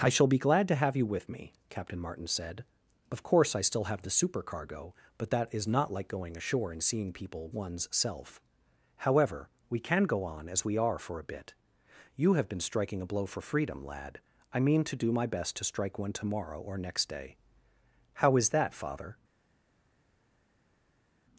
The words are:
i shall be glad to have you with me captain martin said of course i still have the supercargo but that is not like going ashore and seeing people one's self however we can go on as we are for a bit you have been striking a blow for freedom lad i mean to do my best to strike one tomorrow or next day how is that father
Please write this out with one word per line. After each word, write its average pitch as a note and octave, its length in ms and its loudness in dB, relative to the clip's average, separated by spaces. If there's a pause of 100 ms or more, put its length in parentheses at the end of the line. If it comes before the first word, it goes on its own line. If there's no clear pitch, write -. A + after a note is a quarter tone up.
i B2+ 60 6
shall C3+ 180 6
be C3 120 6
glad E3 280 4
to F3 80 4
have C#3 200 2
you B2+ 100 4
with G2+ 240 -4
me - 240 -12 (160)
captain - 300 -6
martin E2+ 260 -6
said E2+ 400 -6 (460)
of - 100 -6
course - 340 6
i G2+ 60 2
still G#2+ 220 0
have G2 180 -4
the F#2 80 -8
supercargo D#2 880 -2 (240)
but G#2+ 100 -4
that A#2+ 240 0
is G#2+ 140 -2
not B2 260 2
like F#2+ 140 -4
going F2 280 -6
ashore G2 360 -2
and E2 120 -6
seeing G2 300 -2
people E2 380 -10
one's F2+ 420 -6
self - 500 -4 (580)
however C3 500 2 (200)
we A#2+ 120 -2
can F#3+ 240 2
go G#2 180 0
on D#2+ 260 -6
as F#2 160 -2
we G#2+ 140 0
are A2 220 0
for E2+ 180 -8
a D#2 60 -10
bit - 280 -12 (600)
you F3+ 200 4
have C3 140 2
been F2+ 120 -4
striking G2+ 420 -2
a F2+ 40 -4
blow G2+ 200 -2
for - 140 -6
freedom D#2 440 -2
lad C#2 360 -10 (320)
i B2+ 80 0
mean D3+ 240 6
to - 120 -4
do A#2 140 2
my A#2+ 160 0
best F2+ 300 -4
to - 80 -2
strike G2 340 -2
one G2+ 140 -4
tomorrow G2 480 -4
or G2 180 -6
next F2+ 300 -2
day C#2 280 -10 (760)
how C3+ 220 6
is A#2 140 4
that D3+ 240 2
father - 440 -8 (2250)